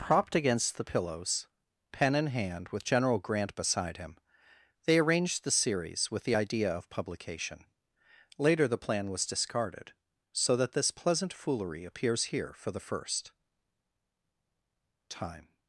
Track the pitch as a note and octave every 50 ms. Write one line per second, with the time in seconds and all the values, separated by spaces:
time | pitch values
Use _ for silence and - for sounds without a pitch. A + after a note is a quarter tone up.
0 | - - D#3+ F3+ G3+ - - F3 C#3+ C3+ A#2+ A#2 - - - - A#2 - - A#2
1 | F2+ E2+ D#2+ E2 F2+ - - - - _ _ _ _ _ _ _ _ _ - -
2 | C#3+ C3+ C#3 D3 D#3 D3 B2 B2+ G2+ F#2 F2 F2 F2+ - - G2+ - - C3+ B2
3 | B2+ C3 A#2+ G#2 - - G#2+ G#2 G2+ G2 - - E2+ - - G#2+ F2+ E2+ E2 -
4 | E2+ D#2 D#2 _ _ _ _ _ _ - - - _ _ _ _ _ - D#3+ E3
5 | D#3+ D#3 E3 F3 E3+ - - - - C#3 - - - C3 G2+ F#2 E2 E2 E2+ -
6 | - - A2+ G2+ - - A#2 G#2+ G#2+ - - A2+ G#2+ F#2+ E2+ F2 - _ - -
7 | F2+ - F2 - - - E2+ D#2+ - - D#2 D#2 - _ _ _ _ _ _ _
8 | _ _ - - - _ - - C#3+ D3+ E3+ D#3+ D3+ A#2 A#2+ - - - A2+ G2+
9 | G2+ G2 F#2+ F2+ - - - - - - - A#2+ A#2 F#2+ - - - - - _
10 | _ _ _ _ _ _ _ - - - B2 A#2+ B2+ A#2+ - D3+ C3+ - - -
11 | - F3 E3+ D#3+ G3 F3+ - - - D#3+ C#3 A2+ G2 F2 D#2 E2 F2+ F2 _ -
12 | - A#2+ A#2 A2+ - - - B2 D#2+ C2+ - - - - F#2 G2+ - - - D#2
13 | - - - - - - _ _ _ _ _ _ _ _ _ _ _ _ _ _
14 | _ _ _ _ _ _ _ _ _ _ _ _ _ _ _ _ _ _ _ _
15 | _ _ - - F#2 F2 E2+ D#2 - _ _ _ _